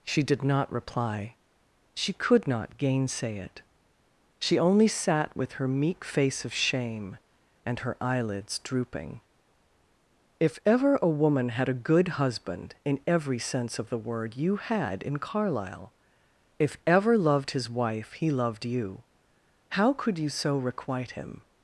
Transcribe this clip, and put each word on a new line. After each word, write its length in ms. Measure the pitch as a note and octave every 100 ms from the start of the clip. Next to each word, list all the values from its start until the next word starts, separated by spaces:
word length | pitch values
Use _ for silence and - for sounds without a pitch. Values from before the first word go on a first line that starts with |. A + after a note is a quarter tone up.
She 200 | - -
did 200 | C#3 C3
not 280 | C3+ C#3 -
reply; 640 | A#2+ - B2 A#2 G#2+ G#2+ - _ _ _ _ _
she 160 | - -
could 360 | F#3 - A#3+ E3
not 300 | A#2 F#2+ -
gainsay 600 | C#3 C3+ C3 - A#2 G#2
it; 240 | F2+ - _ _ _ _ _ _ _ _
she 180 | - E3+
only 300 | F3 G3+ A3
sat 480 | - - D3+ D3+
with 180 | - C3
her 140 | - C3
meek 360 | C3+ D3+ -
face 400 | - - C#3 -
of 80 | B2
shame 680 | - - C3 A#2+ A2+ G2 A2+ _ _ _ _
and 140 | - A#2+
her 180 | - -
eyelids 560 | B2+ B2+ A2+ G2 G#2+ -
drooping. 640 | - C3 B2 - D#2 A#2 _ _ _ _ _ _ _ _ _ _ _ _
"If 180 | D#3+ -
ever 300 | G#3 B3 C#4 C#4
a 60 | F3+
woman 400 | D3+ D3+ C#3 B2
had 200 | A#2 B2+
a 140 | B2+
good 340 | A#2 D#3+ F3+ C#3+
husband, 560 | C3+ A2 - F2+ - -
in 160 | C#3+ C#3
every 320 | - E3+ C#3+ B2
sense 400 | - C3 A#2+ -
of 140 | A2+
the 60 | A#2+
word, 380 | A2+ A2+ A2+
you 200 | A#2+ E3+
had, 480 | G3+ - A3 A#2+ F#2+
in 160 | - C#3+
Carlyle; 760 | - G#3 G#3 B2+ F#2 - - _ _ _ _ _ _ _
if 200 | D3+ - -
ever 280 | F3+ G#3+
loved 360 | A3+ D#3 C#3+ C#3
his 180 | C#3 A2+
wife, 440 | A#2+ A#2 A2 G#2+
he 180 | - D#3+
loved 340 | C3+ A#2+ G#2+
you. 380 | A#2+ B2 G2+ F#2+ _ _ _ _ _ _ _
How 200 | F#3 A3
could 260 | C#4 - E3
you 120 | D3+
so 280 | - D3+ C#3
requite 520 | B2+ - - B2+ A#2+
him?" 300 | - C2+ - _ _